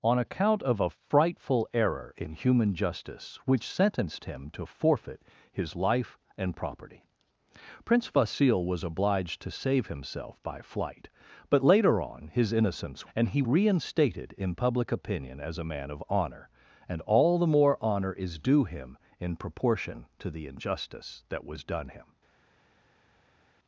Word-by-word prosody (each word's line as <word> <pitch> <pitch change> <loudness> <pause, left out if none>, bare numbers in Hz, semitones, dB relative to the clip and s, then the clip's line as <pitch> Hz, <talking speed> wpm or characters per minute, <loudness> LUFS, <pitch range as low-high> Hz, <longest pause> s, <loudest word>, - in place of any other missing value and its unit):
On 120 +2 +4
account 205 - +1
of 125 -5 +1
a 90 - +2
frightful 145 - +2
error 100 - 0
in 80 - -7
human 115 +2 +3
justice, 85 - -5
which 130 -3 +2
sentenced 190 - 0
him 70 +3 -9
to - - -9
forfeit - - 0 0.3
his - - -5
life 105 +6 0 0.2
and 90 -2 -2
property. - - -9 0.8
Prince 235 0 +4
Vasil 125 -6 +3
was 90 -2 -2
obliged 95 +1 -1
to - - -7
save 135 -3 0
himself 70 -1 -9
by - - -8
flight; - - -7 0.4
but 140 -1 +5
later 185 - +7
on 75 - -10
his 115 +4 +1
innocence 110 -6 -1
and 115 +1 +2
he 140 +1 +2
reinstated 165 - +2
in 95 -2 -3
public 125 +5 0
opinion 65 0 -4
as 80 +3 -7
a 85 - -5
man 75 -3 -6
of 75 0 -9
honor; - - -2 0.4
and 85 -3 -5
all 170 +11 +6
the 175 -1 +3
more 145 -2 +6
honor 100 -3 0
is 90 -4 -6
due 135 - +4
him 65 -8 -11 0.2
in 90 -2 -4
proportion - - -2
to - - -6
the 80 -1 -9
injustice 65 -2 -7
that - - -6
was - - -10
done - - -5
him." - - -21
110 Hz, 150 wpm, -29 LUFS, 85-135 Hz, 0.8 s, later